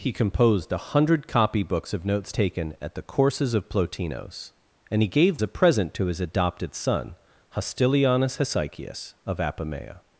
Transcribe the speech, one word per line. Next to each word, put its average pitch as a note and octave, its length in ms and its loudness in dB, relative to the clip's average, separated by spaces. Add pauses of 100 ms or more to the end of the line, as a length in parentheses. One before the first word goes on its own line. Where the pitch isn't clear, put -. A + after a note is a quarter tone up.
He C3 100 -2
composed A2 600 2
a F2+ 80 -2
hundred D3+ 480 2
copy A2 340 2
books E2+ 320 -2
of F2+ 120 -6
notes G2+ 280 -2
taken E2+ 500 -2
at D2+ 140 -8
the D#2 80 -8
courses C3+ 500 0
of G#2+ 160 0
Plotinos, E2 840 -4 (400)
and G#2+ 100 4
he G#2 60 2
gave D#3+ 320 2
a G#2+ 60 0
present A2+ 480 2
to F#2+ 120 0
his F2 120 -2
adopted F2 560 -2
son, C2+ 400 -4 (380)
Hostilianus C3 840 0
Hesychius, - 760 -4 (120)
of F2+ 120 -4
Apamea. D2+ 640 -6 (180)